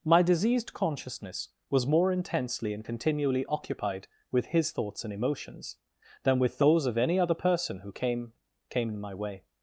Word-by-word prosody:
My 170 Hz, +2 st, +7 dB
diseased 220 Hz, +8 st, +2 dB
consciousness 125 Hz, -, -4 dB, 0.2 s
was 135 Hz, -3 st, +3 dB
more 165 Hz, +7 st, +4 dB
intensely 130 Hz, -, -2 dB
and 105 Hz, +1 st, -8 dB
continually 130 Hz, +3 st, 0 dB
occupied 100 Hz, -10 st, -3 dB, 0.2 s
with 125 Hz, -1 st, +1 dB
his 165 Hz, -2 st, +2 dB
thoughts 105 Hz, -2 st, -4 dB
and 110 Hz, -3 st, -5 dB
emotions, 125 Hz, +7 st, -4 dB, 0.5 s
than 130 Hz, -1 st, +4 dB
with 125 Hz, -1 st, +1 dB
those 150 Hz, +1 st, +6 dB
of 120 Hz, -3 st, -1 dB
any 165 Hz, +11 st, +3 dB
other 175 Hz, -2 st, +3 dB
person 175 Hz, -, 0 dB
who 100 Hz, 0 st, -10 dB
came 120 Hz, +1 st, -2 dB, 0.4 s
came 120 Hz, -2 st, -1 dB
in 105 Hz, -1 st, -6 dB
my 100 Hz, -1 st, -7 dB
way. 100 Hz, -1 st, -6 dB
130 Hz, 170 wpm, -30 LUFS, 110-165 Hz, 0.5 s, My